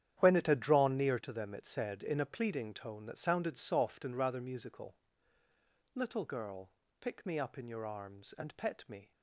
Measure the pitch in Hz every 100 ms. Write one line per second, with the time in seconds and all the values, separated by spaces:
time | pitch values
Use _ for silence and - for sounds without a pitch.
0 | _ - 185 180 160 143 131 147 135 131
1 | 139 123 - 113 101 104 - - 107 98
2 | 110 147 139 - 220 143 110 104 120 107
3 | 110 - - 175 170 - - 160 117 -
4 | 131 123 131 123 127 127 117 - 113 _
5 | _ _ _ _ _ _ _ _ _ 247
6 | 254 226 156 131 104 95 95 _ _ _
7 | 247 - 190 156 135 - 120 113 110 104
8 | 98 101 - - 151 - 226 220 - 101
9 | 98 _